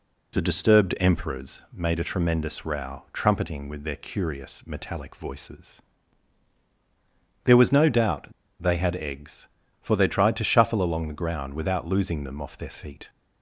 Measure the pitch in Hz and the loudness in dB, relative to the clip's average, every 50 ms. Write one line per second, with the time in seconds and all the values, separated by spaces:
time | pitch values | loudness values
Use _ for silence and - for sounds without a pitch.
0 | _ _ _ _ _ _ - 92 82 87 82 - - 113 107 107 98 87 - - | _ _ _ _ _ _ -4 0 0 2 2 4 6 8 6 6 6 4 0 2
1 | 92 92 87 80 - 80 67 65 67 - - - - _ - 95 87 85 85 80 | 4 4 4 2 -2 -6 -6 -6 -8 -10 -12 -14 -16 _ -10 -4 -2 0 0 0
2 | 85 - - 92 85 85 82 80 76 78 - - - 80 76 71 67 65 69 69 | -2 -2 -2 0 0 0 0 0 -2 -4 -6 -6 -6 -6 -6 -4 -6 -8 -10 -12
3 | - _ - - - 113 101 - 95 82 78 71 71 71 73 73 71 78 73 - | -16 _ -10 0 2 2 2 2 -2 -6 -6 -8 -6 -8 -8 -6 -6 -6 -6 -6
4 | - - - 101 90 82 71 67 67 - - - - - 78 71 - - 87 78 | -10 -6 -4 -2 -2 -2 -2 -6 -8 -12 -12 -14 -8 -8 -8 -8 -6 -8 -8 -8
5 | 71 64 - - 80 71 69 69 - - 76 71 - - - - _ _ _ _ | -8 -10 -12 -10 -8 -8 -6 -6 -8 -10 -10 -16 -16 -20 -20 -20 _ _ _ _
6 | _ _ _ _ _ _ _ _ _ _ _ _ _ _ _ _ _ _ _ _ | _ _ _ _ _ _ _ _ _ _ _ _ _ _ _ _ _ _ _ _
7 | _ _ _ _ _ _ _ _ _ 127 123 120 123 - 135 143 156 156 107 117 | _ _ _ _ _ _ _ _ _ 6 8 8 8 6 6 4 4 4 4 2
8 | 113 101 78 73 - - - _ _ _ _ _ 87 90 87 82 87 90 87 87 | 2 2 -2 -4 -6 -18 -20 _ _ _ _ _ 0 0 2 2 0 0 -2 -2
9 | 80 73 69 69 73 - - - - _ _ _ _ _ _ _ _ - 110 95 | -6 -8 -8 -10 -14 -16 -16 -18 -18 _ _ _ _ _ _ _ _ 0 2 2
10 | 98 85 - - 98 110 110 - 107 - - 120 117 - - 104 92 85 82 82 | 4 2 4 2 2 2 2 0 -2 2 4 4 4 2 2 -2 0 0 -2 -2
11 | 80 78 78 - 87 82 82 76 69 67 69 78 78 92 92 85 62 - 95 101 | -4 -6 -6 -6 -6 -4 -4 -6 -6 -6 -6 -4 -2 -2 -2 -4 -2 0 0 0
12 | 95 - 85 73 71 67 67 73 73 67 - - - - - - - 76 71 - | 0 0 -2 -4 -4 -6 -8 -8 -10 -10 -10 -12 -12 -12 -10 -12 -14 -14 -14 -14
13 | - - _ _ _ _ _ _ | -18 -20 _ _ _ _ _ _